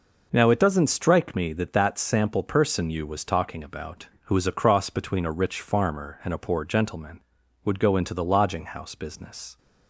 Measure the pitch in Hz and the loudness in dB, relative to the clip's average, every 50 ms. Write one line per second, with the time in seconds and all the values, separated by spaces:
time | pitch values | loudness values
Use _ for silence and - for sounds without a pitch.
0 | _ _ _ _ _ _ - 120 117 117 117 - 190 196 190 190 160 - - - | _ _ _ _ _ _ 4 4 6 6 6 6 4 4 4 4 2 2 0 0
1 | - 160 175 180 - - - 95 90 80 78 85 87 - - 101 101 101 - - | 4 4 4 4 2 0 -4 -4 -4 -2 -2 -4 -6 0 2 2 2 2 0 -4
2 | - - - 110 107 104 - 101 90 - - 151 151 - - - 87 80 80 78 | -4 0 2 2 2 2 0 -4 -4 0 2 2 2 2 0 -2 -2 -2 -4 -4
3 | 76 73 78 76 - - 95 90 90 - - 82 76 73 - 73 76 78 78 _ | -6 -6 -8 -8 -4 0 0 0 0 -2 -6 -12 -12 -12 -12 -12 -12 -12 -14 _
4 | - - _ _ _ - 98 95 87 92 - - - 117 101 98 - - _ 95 | -20 -20 _ _ _ 0 0 2 2 0 -2 2 4 4 4 4 2 -2 _ -6
5 | - - 101 95 85 82 78 85 92 - - - - - - 104 98 87 76 73 | -4 -2 -4 -2 -2 -2 -2 -2 -2 -2 -2 -10 -6 -2 0 0 0 0 -2 -4
6 | 71 71 73 - - 87 85 82 - - 87 80 76 80 - 110 110 104 - 80 | -10 -12 -14 -10 -8 -6 -6 -6 -4 -4 -4 -4 -2 -2 0 0 0 -2 -6 -12
7 | 78 76 85 - _ _ _ _ _ _ _ _ _ 107 98 95 110 104 95 95 | -14 -14 -18 -20 _ _ _ _ _ _ _ _ _ -4 0 2 2 2 4 2
8 | 87 - - 87 85 87 95 101 104 95 - 82 80 - - - - - - _ | 0 -2 -4 -4 0 2 4 4 4 2 0 -8 -10 -10 -12 -12 -12 -12 -12 _
9 | 80 76 - - 73 - - - - - - _ _ _ _ _ _ | -10 -12 -10 -14 -18 -16 -16 -16 -16 -16 -18 _ _ _ _ _ _